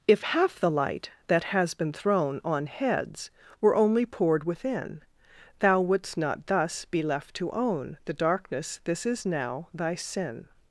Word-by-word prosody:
If 210 -2 +7
half 360 +4 +2
the 175 -3 +3
light, 145 -2 -2 0.2
that 170 -2 +4
has 185 -4 +1
been 155 -3 -3
thrown 155 -8 +1
On 150 -3 -1
heads, 260 - -2 0.3
were 215 - +6
only 220 +3 +5
poured 165 -9 +1
within, 175 +10 -4 0.6
Thou 190 -2 +6
wouldst 190 0 0
not 155 -4 -2
thus 170 -5 0
be 170 -2 -1
left 145 -1 -3
to 175 - -3
own 215 - -2
The 165 - -4
darkness 165 -2 -1
this 170 +4 -3
is 240 -2 -2
now 145 -4 -3
thy 165 0 -2
sin. - - -6
170 Hz, 165 wpm, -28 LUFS, 155-205 Hz, 0.6 s, If